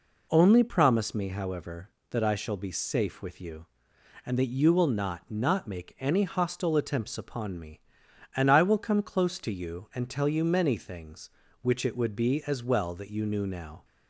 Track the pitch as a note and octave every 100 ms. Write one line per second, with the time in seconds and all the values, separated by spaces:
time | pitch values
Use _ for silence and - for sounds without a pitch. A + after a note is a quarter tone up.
0 | _ _ _ D#3 F#3 A#3 A#3+ - C#3+ A#2
1 | G#2+ G#2+ F#2+ G2 F#2+ F2+ E2+ E2+ F2+ _
2 | _ A#2+ G#2+ G#2 - G2 F#2+ - - C3
3 | G2+ - F#2 - F2 D#2+ E2 _ _ _
4 | _ - - B2 C3 C3 D3+ F3 E3 G#2+
5 | G2 E2+ _ G#2+ C3 F#3+ A2 F#2 - -
6 | C3 F3+ F#3 - F3 - E3+ D#3 D3 C3+
7 | G#2+ - - A#2+ G#2+ F2+ D#2 D2+ _ _
8 | _ - - - C3+ D3 F#3 G#3 - G#3
9 | G3+ - F3+ - - F#2+ E2+ F2 G#2 B2
10 | B2 C#3 C#3+ D#3 E3 F3+ E3 G#2+ - F2+
11 | D#2 D#2 - _ _ _ B2 B2 B2 A#2+
12 | A#2 G#2 A#2+ D3 D3 C3+ A#2+ A#2 F2 F2
13 | G2+ G#2 G#2+ G#2 G2 F2+ D#2+ D#2 _ _